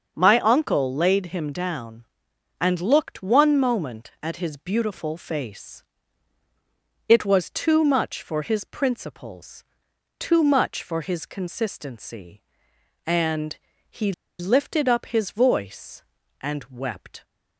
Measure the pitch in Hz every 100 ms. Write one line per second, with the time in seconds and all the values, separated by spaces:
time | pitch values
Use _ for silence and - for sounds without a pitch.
0 | _ - 185 233 214 262 - 165 135 135
1 | 175 196 180 180 151 143 180 147 117 113
2 | - _ _ _ _ _ 180 180 185 302
3 | - - 185 254 302 294 262 233 143 110
4 | - _ 160 165 170 143 - 220 220 -
5 | 156 165 - 156 120 101 - - _ _
6 | _ _ _ _ _ _ _ _ _ _
7 | - 226 202 190 - - - 311 302 269
8 | 160 - - 151 147 214 - - 262 240
9 | 151 - 117 90 - - _ _ _ _
10 | _ _ - 330 294 269 - - - 165
11 | 156 170 - - 180 - 220 - 143 123
12 | - 110 87 101 _ _ _ _ _ _
13 | - 170 160 156 151 - _ _ _ -
14 | 208 180 _ - 175 254 - 320 254 240
15 | - 226 202 - 254 147 98 - - -
16 | _ _ _ _ 139 147 - 123 131 107
17 | - - _ _ _